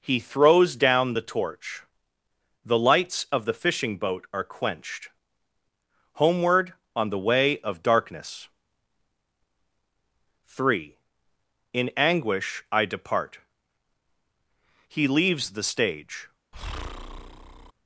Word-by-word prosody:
(He 130 -3 0
throws 155 +7 +5
down 125 0 +3
the 115 -1 -3
torch.) - - -7 0.8
The 115 - +1
lights 175 +9 +3
of 130 -5 0
the - - -1
fishing 165 - -2
boat 90 +1 -5
are - - -5
quenched; - - -7 1.0
Homeward 175 +4 +2 0.2
on 110 -2 -1
the 100 - -4
Way 130 +8 +2
of 100 -6 -8
Darkness 115 -1 -1 2.0
three 75 -2 -2 0.8
In 125 0 -2
anguish 155 - 0
I - - +3
depart. - - -6 1.5
(He 150 -2 -1
leaves 150 - +1
the 105 +1 -9
stage.) 75 -4 -3
130 Hz, 95 wpm, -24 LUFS, 110-165 Hz, 2.0 s, throws